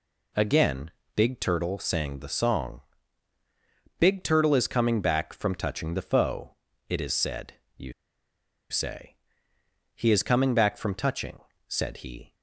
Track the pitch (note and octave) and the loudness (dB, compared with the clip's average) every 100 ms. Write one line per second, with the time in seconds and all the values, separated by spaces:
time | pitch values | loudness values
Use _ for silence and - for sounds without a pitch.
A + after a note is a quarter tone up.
0 | _ _ _ - G#2+ D3 G#2+ C2+ D2 _ | _ _ _ -2 2 4 4 0 -8 _
1 | _ - A#2+ B2+ - E2+ E2+ G2 - E2 | _ 2 2 2 0 0 0 -2 -2 -2
2 | D2 C#2 C#2 - A#2+ G2 B1 A1+ _ _ | -2 -6 -6 -2 0 0 -2 -10 _ _
3 | _ _ _ _ _ _ _ _ _ _ | _ _ _ _ _ _ _ _ _ _
4 | F3 G3 - D#3 D3+ C#3 - B2+ A#2+ A2+ | 2 2 0 2 4 2 2 0 2 2
5 | E2+ D#2 - - G2+ F#2+ D2 - D#2+ F2 | 2 0 -2 -4 -4 -2 -4 -4 -4 -4
6 | - C3 D#2 G#1 - _ _ _ _ E2+ | 0 2 2 -2 -10 _ _ _ _ -4
7 | C#2+ - D2 A#1 - - _ - C2 - | -2 -2 -2 -6 -10 -20 _ -12 -12 -12
8 | _ _ _ _ _ _ _ - C2 G#1 | _ _ _ _ _ _ _ -6 -6 -8
9 | - _ _ _ _ _ _ _ _ - | -16 _ _ _ _ _ _ _ _ -2
10 | A2+ G#2 - B2+ C3+ A2+ G#2 - G#2 F#2+ | 2 2 2 2 4 4 2 2 -4 -2
11 | C#3 - G#2 - _ _ _ - A#1 - | -4 -4 -10 -12 _ _ _ -4 -4 -6
12 | C2 A#1 - _ | -12 -12 -16 _